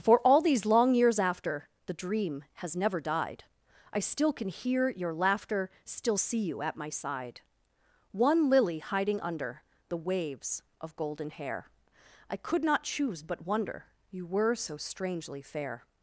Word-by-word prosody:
For 235 +2 +8
all 270 +4 +9
these 280 - +3
long 235 +4 +7
years 240 -2 +6
after 180 -5 -1 0.2
The 180 - -5
dream 180 -4 -3
has 175 -2 -6
never 185 -1 +1
died, 160 +1 -3 0.5
I 205 - +1
still 300 +9 +1
can 225 -7 -5
hear 255 +7 +1
your 180 -8 -4
laughter, 190 +2 +1 0.2
Still 225 -4 -1
see 225 +4 +1
you 185 -8 -3
at 155 +1 -3
my 150 -1 -7
side; 135 -4 -6 0.7
One 285 +8 +5
lily 240 -12 +5
hiding 195 +5 -1
under 170 -5 -5 0.3
The 175 - -3
waves 165 -5 -3 0.2
of 160 -1 -11
golden 150 -1 -5
hair; - - -7 0.6
I - - -3
could 340 -1 -1
not 300 -2 +3
choose 230 - -2
but 175 +1 -7
wonder, 210 +3 -2 0.2
You 185 -2 -9
were 210 +6 +2
so 165 -10 -5
strangely 165 -5 -6
fair. 135 -4 -7
190 Hz, 160 wpm, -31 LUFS, 160-230 Hz, 0.7 s, all